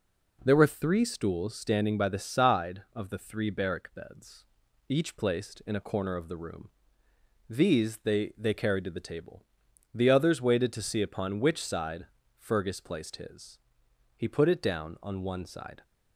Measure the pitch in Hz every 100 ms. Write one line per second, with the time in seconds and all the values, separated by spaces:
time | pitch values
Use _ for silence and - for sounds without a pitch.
0 | _ _ _ _ 123 147 151 - 151 202
1 | 233 - 104 87 98 - - 104 104 104
2 | 101 95 - - 127 98 85 95 - 117
3 | 98 98 - 110 107 92 95 82 - -
4 | - - - - _ _ _ _ _ 139
5 | 165 - 101 85 - - - 104 - 104
6 | 98 90 82 85 82 80 - _ _ _
7 | _ _ _ _ - 113 196 135 110 113
8 | 107 104 104 - 107 101 110 95 90 85
9 | - 82 - - _ _ _ _ _ 107
10 | 123 135 165 147 123 120 123 110 - 113
11 | 98 - 95 101 139 160 - 92 80 85
12 | - _ _ _ - 110 95 92 - 82
13 | - - - - - - _ _ _ _
14 | _ _ 113 - 151 180 107 85 80 -
15 | 101 95 92 92 87 - - - _ _
16 | _